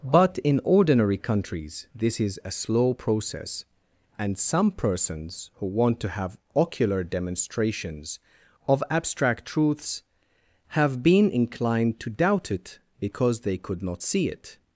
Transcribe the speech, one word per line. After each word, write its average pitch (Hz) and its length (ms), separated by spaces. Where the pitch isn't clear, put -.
But 165 360
in 143 240
ordinary 135 540
countries 92 760
this 113 260
is 101 240
a 98 80
slow 123 420
process, - 720
and 101 200
some 196 340
persons, 87 840
who - 120
want 113 340
to 104 80
have 95 300
ocular 110 480
demonstrations 90 1160
of 139 220
abstract 143 560
truths, - 580
have 139 340
been 190 280
inclined 117 680
to - 80
doubt 175 420
it - 280
because 113 420
they 95 160
could 92 260
not 90 200
see 185 280
it. - 280